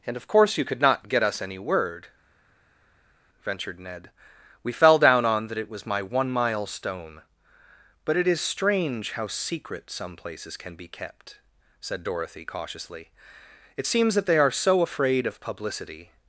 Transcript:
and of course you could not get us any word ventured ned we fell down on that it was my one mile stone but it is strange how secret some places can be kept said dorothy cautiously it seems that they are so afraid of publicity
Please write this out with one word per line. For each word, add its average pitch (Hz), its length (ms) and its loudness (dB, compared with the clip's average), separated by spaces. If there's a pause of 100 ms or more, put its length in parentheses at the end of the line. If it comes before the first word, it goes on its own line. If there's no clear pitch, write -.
and 120 120 -6
of - 100 -12
course 214 300 6
you 156 80 0
could 120 160 -2
not 135 280 4
get 117 140 2
us 104 180 -2
any 95 180 -8
word 98 480 -4 (1300)
ventured 92 380 -8
ned 90 300 -14 (540)
we 120 80 -4
fell 160 260 8
down 127 280 6
on 110 220 2
that 110 100 -6
it 107 120 -6
was 104 160 -10
my 101 160 -2
one 127 300 -2
mile 117 340 0
stone 82 560 -8 (800)
but 156 140 2
it 180 80 2
is 175 160 2
strange 175 680 -2
how 110 160 -6
secret - 640 -8
some 90 260 -10
places 82 420 -12
can 87 180 -12
be 87 120 -14
kept - 500 -14 (420)
said 90 240 -8
dorothy 85 440 -4
cautiously 82 680 -10 (640)
it - 120 -4
seems 226 300 4
that 202 100 2
they 165 120 4
are 139 140 6
so 185 300 4
afraid 131 440 2
of 104 140 -6
publicity 101 720 -8 (180)